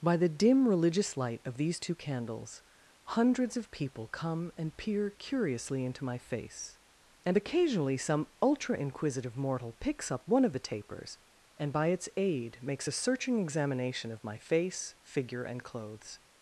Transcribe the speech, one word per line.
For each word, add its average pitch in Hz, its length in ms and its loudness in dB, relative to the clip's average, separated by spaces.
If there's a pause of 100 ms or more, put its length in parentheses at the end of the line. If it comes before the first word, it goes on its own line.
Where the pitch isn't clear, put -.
By 170 140 6
the 170 120 6
dim 240 380 6
religious 170 480 4
light 120 300 -4
of 123 120 -6
these 160 220 0
two - 140 -4
candles, 117 680 -6 (400)
hundreds 240 520 2
of 226 140 -4
people 120 380 -6
come 165 500 -4
and 160 180 -4
peer 208 360 -2
curiously 135 720 -2
into 127 180 -6
my 123 140 -4
face, - 640 -8 (440)
and 180 140 2
occasionally 208 600 2
some 156 280 0 (160)
ultra 254 340 2
inquisitive 131 600 -2
mortal 127 420 -2
picks - 300 -4
up 131 180 -4
one 254 160 6
of 180 120 2
the - 120 -4
tapers - 520 -10 (400)
and 147 160 -2
by 156 140 2
its 180 280 0
aid 151 460 0
makes 139 260 -4
a 147 60 -2
searching 247 480 0
examination 135 720 -2
of 110 100 -10
my 107 160 -8
face, - 640 -2
figure, 123 400 -4
and 123 220 -8
clothes. 110 560 -12 (220)